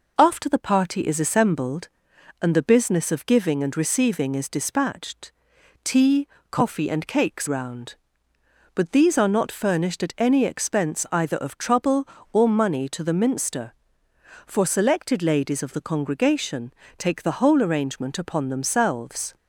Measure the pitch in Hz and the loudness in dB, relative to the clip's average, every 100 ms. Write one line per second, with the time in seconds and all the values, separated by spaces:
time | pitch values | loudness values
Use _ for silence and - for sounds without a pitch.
0 | _ - 320 - 277 277 - 196 185 185 | _ 4 4 4 -2 -2 2 0 0 -2
1 | - 151 151 214 214 143 127 143 - _ | -2 -2 0 2 2 2 -2 -6 -10 _
2 | _ _ - - 175 160 - 240 - 175 | _ _ -20 -4 2 2 4 4 4 0
3 | - 156 - 240 175 143 139 151 156 - | 0 -6 2 2 2 -2 -2 -2 -2 2
4 | 254 185 135 135 135 151 147 277 262 - | 0 0 -2 -2 -4 -6 -2 -2 -2 -4
5 | - - - _ _ _ _ _ - 262 | -14 -16 -20 _ _ _ _ _ 0 4
6 | 269 277 285 _ _ - 240 - 151 156 | 4 4 0 _ _ -2 -2 -2 -2 -4
7 | - 160 - - - 139 127 120 120 - | -2 -2 -2 -4 -6 -4 -6 -12 -16 -20
8 | _ _ _ _ _ _ _ - 175 269 | _ _ _ _ _ _ _ -4 0 4
9 | 330 294 202 208 - - 208 170 180 - | 4 4 2 2 -2 -4 -2 0 -2 -4
10 | 196 - 240 277 226 - - 214 160 170 | -8 -2 2 2 0 -2 -2 -2 -2 -4
11 | - 170 160 - 139 - - 240 277 269 | -4 -2 -2 -4 -6 -10 0 2 2 0
12 | 269 - - 208 233 214 214 135 135 - | -2 -16 -2 2 2 4 2 0 -4 -4
13 | 160 175 240 - - 139 113 _ _ _ | -2 2 0 0 -6 -8 -10 _ _ _
14 | _ _ _ - - - 180 - 220 349 | _ _ _ -20 -4 0 0 2 2 0
15 | - 233 165 151 139 143 139 151 - 156 | -2 -2 2 0 0 -4 -6 -8 -4 -4
16 | 143 139 262 302 - 139 120 _ - _ | -2 0 0 0 -4 -8 -10 _ -20 _
17 | 175 170 170 - 269 311 190 156 139 - | -4 -2 -4 2 4 4 2 0 -2 -4
18 | 131 165 170 165 135 131 127 240 226 123 | -8 -8 -6 -4 -4 -4 -2 0 0 -2
19 | 117 - - _ | -8 -10 -12 _